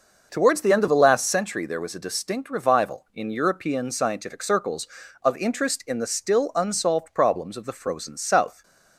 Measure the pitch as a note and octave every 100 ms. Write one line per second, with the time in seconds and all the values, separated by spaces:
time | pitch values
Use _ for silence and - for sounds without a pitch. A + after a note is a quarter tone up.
0 | _ _ _ D#3+ G#3+ D#4 G3+ G3+ A3 D3
1 | C#3 B2+ - F#3 G3+ G#2 D#2 E2 E2+ F#2
2 | F#2 - - A3+ C4+ A#3+ C3 B2+ G#2+ -
3 | _ - A2 A2 E3 F#3 D#3 C3+ B2+ -
4 | A#2 G#2 - - - G3+ - D#2+ - -
5 | - _ C3 B2+ G#3+ B3 C4+ - - A#2+
6 | A#2 - - G#3+ C#4+ - F#3+ G3+ F3 D#3+
7 | - - B2+ F2+ E2+ A2 A2+ - G#2 D#2+
8 | - D2 - F3 - - _ _ _